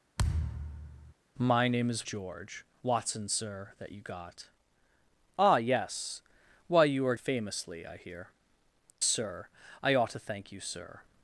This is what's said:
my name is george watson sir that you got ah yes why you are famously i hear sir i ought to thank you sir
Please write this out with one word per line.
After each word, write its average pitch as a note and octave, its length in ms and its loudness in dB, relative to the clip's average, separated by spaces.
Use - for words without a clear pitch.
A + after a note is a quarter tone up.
my B2 300 4
name A#2+ 220 2
is A2 160 -4
george F#2 600 -10
watson A2+ 460 0
sir G2+ 500 -6
that - 140 -12
you G2+ 80 -14
got F2 480 -12
ah F#3 200 8
yes A#2 640 0
why E3 200 8
you C3+ 200 2
are B2 80 4
famously G#2 720 -4
i F2 100 -12
hear F2 340 -12
sir F#2 440 -2
i C#3 120 4
ought A#2+ 180 4
to - 80 -10
thank G2+ 320 -10
you G2 100 -12
sir - 400 -10